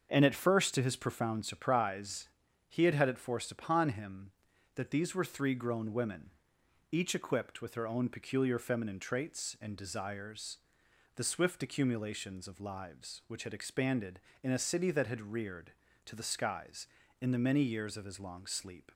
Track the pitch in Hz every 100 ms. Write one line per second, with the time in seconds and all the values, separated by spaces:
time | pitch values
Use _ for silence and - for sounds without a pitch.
0 | _ 139 139 117 180 190 - - 127 -
1 | 123 - 113 110 101 - - 123 104 98
2 | 101 - - _ _ _ _ - 175 147
3 | 135 123 - 117 - - - 165 156 101
4 | 104 95 95 _ _ _ _ - 127 143
5 | 175 185 170 - 139 127 120 117 110 113
6 | 117 87 - _ _ _ _ _ _ 160
7 | 175 - - 123 - - 117 - 110 120
8 | 123 - - 131 131 120 - 120 110 95
9 | - 127 165 - - - 107 98 95 110
10 | 98 101 104 107 - - _ _ _ _
11 | _ - 123 - 175 - 135 - 131 117
12 | 104 98 101 92 92 90 98 95 92 65
13 | - - _ 113 117 104 - - 131 127
14 | 98 92 - - 131 127 - 175 180 147
15 | 113 117 104 113 104 87 82 _ _ _
16 | - 110 113 - 113 90 - - - _
17 | _ _ 127 123 127 143 131 113 107 107
18 | 98 95 98 87 95 - 98 87 -